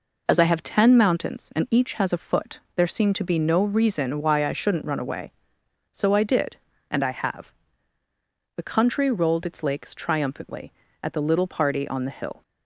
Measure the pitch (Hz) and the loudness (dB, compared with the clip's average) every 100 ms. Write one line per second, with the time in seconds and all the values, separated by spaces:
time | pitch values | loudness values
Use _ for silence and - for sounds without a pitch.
0 | _ _ - 165 165 165 - - 233 247 | _ _ 0 4 4 2 0 4 6 6
1 | 202 170 - - - - - 233 254 - | 6 2 -4 -8 -6 -4 0 0 0 -2
2 | 190 175 - 175 - - _ - 175 - | -2 -2 -2 -2 -2 -18 _ -2 -2 0
3 | 208 196 180 170 156 170 202 208 226 175 | 0 0 0 0 2 2 2 2 0 0
4 | 127 147 156 151 147 - - 175 147 139 | -4 -2 0 2 0 -2 -2 -2 -2 -4
5 | 127 92 - _ _ _ _ _ _ - | -4 -6 -10 _ _ _ _ _ _ -2
6 | 196 202 214 254 - - _ _ _ 139 | 2 2 2 0 -2 -10 _ _ _ -4
7 | 135 - 127 - - _ _ _ _ _ | -2 -2 -6 -6 -18 _ _ _ _ _
8 | _ _ _ _ _ - - - 240 - | _ _ _ _ _ -12 -2 2 2 2
9 | 277 196 165 165 170 - 147 143 - - | -2 0 0 0 -4 -4 -4 -4 -8 -10
10 | - 156 139 - - - - _ _ _ | -2 0 -2 -4 -12 -12 -12 _ _ _
11 | 160 156 151 160 185 - 147 139 139 131 | -6 -2 0 0 0 0 0 0 -4 -4
12 | 127 - - - _ _ | -6 -6 -10 -10 _ _